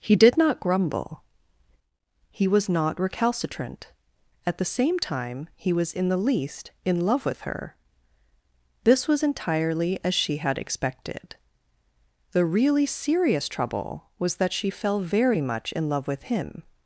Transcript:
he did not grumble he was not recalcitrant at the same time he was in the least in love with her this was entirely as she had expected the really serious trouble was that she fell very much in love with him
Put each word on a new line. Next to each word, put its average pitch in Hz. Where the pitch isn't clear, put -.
he 208
did 220
not 320
grumble 180
he 196
was 202
not 160
recalcitrant -
at 170
the 180
same 320
time 131
he -
was 170
in 185
the 185
least 190
in 170
love 240
with -
her -
this 254
was 302
entirely 170
as 180
she -
had 143
expected -
the 180
really 277
serious 294
trouble -
was 175
that 185
she -
fell 202
very 202
much 120
in 160
love 143
with 139
him 170